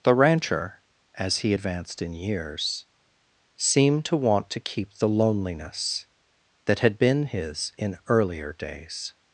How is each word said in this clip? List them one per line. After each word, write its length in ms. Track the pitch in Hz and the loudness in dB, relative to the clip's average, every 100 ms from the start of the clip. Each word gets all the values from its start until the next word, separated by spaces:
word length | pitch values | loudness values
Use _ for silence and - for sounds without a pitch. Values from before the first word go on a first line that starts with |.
The 120 | 131 | 4
rancher, 640 | 123 143 160 - 78 90 - _ _ _ | 6 6 4 0 -4 -4 -12 _ _ _
as 220 | - 95 - | -6 -4 -2
he 140 | 110 | 0
advanced 500 | 98 101 87 90 - | 0 -2 -6 -8 -8
in 120 | 85 | -8
years, 720 | 82 95 98 76 78 - - - _ _ _ _ _ _ _ | -6 -4 -4 -6 -6 -6 -8 -14 _ _ _ _ _ _ _
seemed 480 | - 143 139 151 | 0 4 4 2
to 120 | 151 160 | 0 0
want 320 | 123 101 95 | 2 2 0
to 100 | 117 | -10
keep 380 | - - 98 - | -8 -6 -8 -2
the 100 | 110 | 0
loneliness 1000 | 107 110 104 92 80 76 - - - - _ _ _ _ _ - | 4 2 2 -4 -6 -10 -8 -6 -8 -12 _ _ _ _ _ -2
that 120 | 101 | 4
had 200 | 117 101 | 2 4
been 260 | 127 139 | 2 2
his 500 | 147 98 80 76 - - | -2 -4 -6 -6 -12 -6
in 180 | 104 92 - | -6 -6 0
earlier 440 | 113 98 82 73 | 2 2 -4 -10
days. 640 | 76 76 73 80 - - _ _ | -8 -10 -10 -14 -12 -14 _ _